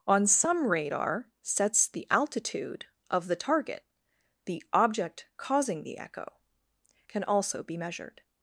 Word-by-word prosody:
On 200 Hz, +1 st, +5 dB
some 320 Hz, -, +5 dB
radar 175 Hz, -, -1 dB
sets 210 Hz, +1 st, +4 dB
the -, -, -11 dB
altitude 290 Hz, +1 st, -1 dB, 0.2 s
of 180 Hz, -1 st, -1 dB
the 175 Hz, -, 0 dB
target, 300 Hz, -, -2 dB, 0.6 s
the 175 Hz, -3 st, -7 dB
object 220 Hz, -7 st, +1 dB
causing 265 Hz, -, -1 dB
the -, -, -11 dB
echo, -, -, -13 dB, 0.7 s
can 210 Hz, -4 st, -5 dB
also 200 Hz, 0 st, 0 dB
be 165 Hz, -, -9 dB
measured. 170 Hz, 0 st, -9 dB
200 Hz, 130 wpm, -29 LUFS, 175-250 Hz, 0.7 s, On